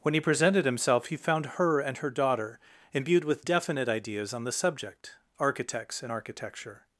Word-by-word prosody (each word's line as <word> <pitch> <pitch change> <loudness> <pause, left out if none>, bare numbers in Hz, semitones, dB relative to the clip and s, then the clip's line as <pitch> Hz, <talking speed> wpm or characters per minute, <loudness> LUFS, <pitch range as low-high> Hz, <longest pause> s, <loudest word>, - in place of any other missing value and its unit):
When 150 - +1
he 155 - +5
presented 160 +5 +4
himself 120 -1 +2
he 160 - -5
found 160 0 0
her 165 -5 +3
and 135 -2 -3
her 150 - -3
daughter 125 -5 -1 0.3
imbued 170 +6 +3
with 150 -1 -2
definite 170 -7 0
ideas 110 -1 -3
on 120 -1 -7
the 125 - -4
subject 415 - -3 0.2
architects - - -2
and - - -7
architecture. - - -10
145 Hz, 170 wpm, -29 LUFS, 125-165 Hz, 0.3 s, he